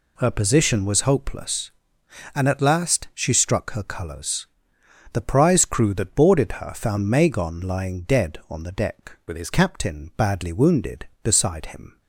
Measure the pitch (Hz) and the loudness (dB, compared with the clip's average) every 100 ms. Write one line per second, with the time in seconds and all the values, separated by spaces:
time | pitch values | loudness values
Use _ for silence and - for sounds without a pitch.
0 | _ _ 120 - 98 147 - 107 98 101 | _ _ -2 0 4 4 4 0 0 0
1 | - 139 - - - - - _ _ _ | 2 0 0 -8 -8 -8 -8 _ _ _
2 | _ - - 147 135 135 139 165 175 - | _ -20 -10 0 0 2 2 2 0 -4
3 | - - - 120 - 107 - 113 98 - | -4 -6 0 0 2 0 -2 -8 -8 -8
4 | 85 69 - - - _ _ _ _ _ | -10 -8 -8 -8 -10 _ _ _ _ _
5 | - 120 - 135 160 185 - - 110 95 | -6 -6 0 4 4 4 2 2 0 0
6 | 95 - 165 170 113 - 76 - 117 104 | -2 4 6 6 2 -4 -10 -6 -4 -2
7 | 101 127 170 117 82 85 92 92 95 90 | 2 4 4 2 -4 -4 -4 -4 -4 -6
8 | 87 131 85 - - 78 82 95 101 - | 0 0 0 -6 -12 -10 -8 -4 -4 -6
9 | - - - 82 85 - 185 - 98 73 | -20 -18 -12 -10 -2 0 0 0 -6 -6
10 | 73 - 107 98 87 85 156 156 92 62 | -14 -2 0 0 -4 2 4 4 -2 -10
11 | - _ 117 - 101 80 - - - _ | -16 _ 0 0 0 -6 -12 -14 -20 _